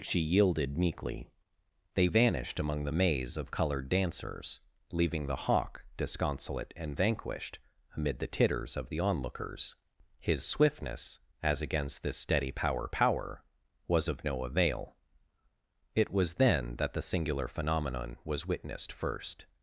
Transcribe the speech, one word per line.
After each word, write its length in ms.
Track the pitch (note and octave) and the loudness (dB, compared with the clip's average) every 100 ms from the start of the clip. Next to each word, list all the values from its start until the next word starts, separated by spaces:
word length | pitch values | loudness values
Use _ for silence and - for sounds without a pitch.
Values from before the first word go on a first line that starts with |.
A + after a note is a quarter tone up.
She 180 | - F2+ | 0 0
yielded 600 | D#2 F#2 G2 D#2+ C#2 C#2+ | 4 6 6 4 0 2
meekly. 500 | F2+ - B1+ A1 - _ _ _ _ _ _ | 0 0 -6 -6 -10 _ _ _ _ _ _
They 140 | - | 2
vanished 540 | F2+ G2 A#2+ C#2+ B1 - | 4 6 4 2 -4 -2
among 260 | D2+ D2 | -2 0
the 60 | D2 | 0
maze 460 | D#2+ F#2 C#2 B1 D#2 | 2 2 2 -2 -4
of 140 | C#2+ | -4
coloured 380 | - D#2 C#2 C2+ | -2 0 0 0
dancers, 720 | F#2 F#2 - G#1+ G1+ - - _ _ _ | 0 0 -2 -6 -8 -8 -10 _ _ _
leaving 340 | E2+ E2+ D#2+ C#2+ | 0 2 2 -2
the 80 | |
Hawk, 500 | C#2 - G#2 - - - - | -2 2 2 0 -10 -14 -4
disconsolate 760 | C#2+ - D#2 C#2+ - C2+ - - | -2 0 0 -2 -4 -4 -6 -8
and 180 | D#2 | -6
vanquished, 640 | C#2+ G2+ A#2 - - - - _ _ _ - | 0 0 0 -4 -6 -8 -14 _ _ _ -2
amid 220 | D2+ C2+ | -2 -2
the 80 | - | -4
titters 500 | - A#2+ A#1+ A#1 - | 2 2 2 -2 -4
of 120 | - | -4
the 120 | D#2 | -2
onlookers. 760 | F#2+ E2 B1 - G1+ G1+ - - _ _ - _ | 0 0 -4 -6 -10 -6 -6 -8 _ _ -20 _
His 260 | - D2+ | -2 2
swiftness, 760 | - - D3+ - C#2 A1+ - - _ _ | 4 6 4 2 -6 -2 -2 -2 _ _
as 180 | D#2 C#2+ | 0 0
against 420 | D2 D#2 C#2+ - | 0 -2 -2 -2
this 140 | - - | -2 -2
steady 340 | - D2+ C2+ | 2 0 0
power 360 | - D2 B1+ A1+ | -2 -2 -2 -4
power, 560 | - B2 D2+ G1+ G1+ _ _ _ _ - | 0 2 2 -4 -10 _ _ _ _ 0
was 200 | E2 D#2+ | 2 2
of 160 | C2+ | -2
no 220 | D2 C2 | -4 -2
avail. 500 | B1+ D#2 F2 A1 G1+ _ _ _ _ _ _ _ _ _ _ | -2 2 2 0 -8 _ _ _ _ _ _ _ _ _ _
It 160 | - G#2+ | 0 2
was 240 | G2 F2 | 4 2
then 400 | - C3 D2+ A#1+ A#1+ | 4 4 4 0 -2
that 160 | D2 | -2
the 80 | E2 | -2
singular 460 | - F2 D#2 C#2 B1+ | 0 0 0 -2 -2
phenomenon 680 | - D2+ D#2+ D2 B1+ A#1 A1+ | -2 0 0 0 -4 -6 -8
was 240 | D#2 D2+ F2+ | -4 -4 -2
witnessed 460 | F2 - - - | -4 -4 -8 -8
first. 540 | - D#2 G#1+ - - - _ | -4 -4 -4 -6 -8 -12 _